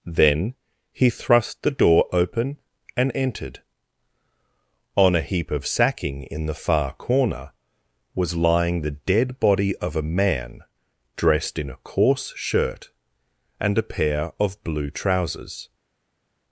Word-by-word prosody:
Then 80 - +3 0.4
he 125 - +4
thrust 120 0 +2
the - - +1
door 85 -11 +5
open 115 +11 0 0.4
and 130 +2 +2
entered. 120 - -4 1.3
On 95 -2 +5
a 85 - +3
heap 85 -3 -4
of 75 -1 -3
sacking 70 0 +1
in 80 +3 -6
the 80 - -3
far 75 -4 0
corner 125 -1 -1 0.6
was 90 -2 -1
lying 85 +1 +2
the 75 0 -3
dead 110 - 0
body 100 -1 +3
of 75 - -5
a 80 - -1
man 80 -7 -1 0.5
dressed 80 0 +1
in 70 -2 -4
a 65 - -11
coarse - - +1
shirt - - -2 0.7
and 105 +1 +1
a 110 - +3
pair 75 -5 -2
of 105 0 -2
blue 75 -4 -4
trousers. 90 -1 -3
85 Hz, 130 wpm, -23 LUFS, 75-105 Hz, 1.3 s, door